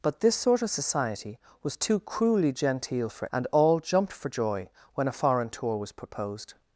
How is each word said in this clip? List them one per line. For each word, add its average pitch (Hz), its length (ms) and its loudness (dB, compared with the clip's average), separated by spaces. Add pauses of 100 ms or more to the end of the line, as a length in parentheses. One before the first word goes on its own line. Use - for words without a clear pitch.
But 151 200 0
this 226 140 6
sort 247 280 2
of 220 80 -2
society 117 680 -4 (220)
was - 160 -4
too 214 220 0
cruelly 214 520 2
genteel 131 580 -2
for - 220 -8
And 123 200 -2
all 160 280 6
jumped 185 340 0
for - 160 -8
joy 104 400 -2 (260)
when 135 120 0
a 127 40 -2
foreign 123 380 0
tour 113 280 -4
was 104 140 -8
proposed. - 640 -10 (200)